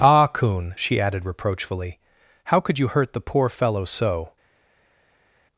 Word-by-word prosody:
"Ah, 150 Hz, +2 st, +9 dB
Coon," 100 Hz, -11 st, -2 dB
she -, -, +1 dB
added 100 Hz, -2 st, -2 dB
reproachfully, 90 Hz, -1 st, -5 dB, 0.5 s
"how 170 Hz, +2 st, +4 dB
could 145 Hz, -, -2 dB
you 135 Hz, -, +2 dB
hurt 140 Hz, -2 st, 0 dB
the 120 Hz, -, -7 dB
poor 135 Hz, -3 st, +2 dB
fellow 110 Hz, -5 st, -1 dB
so? 90 Hz, -, -1 dB
105 Hz, 140 wpm, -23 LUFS, 90-135 Hz, 0.5 s, Ah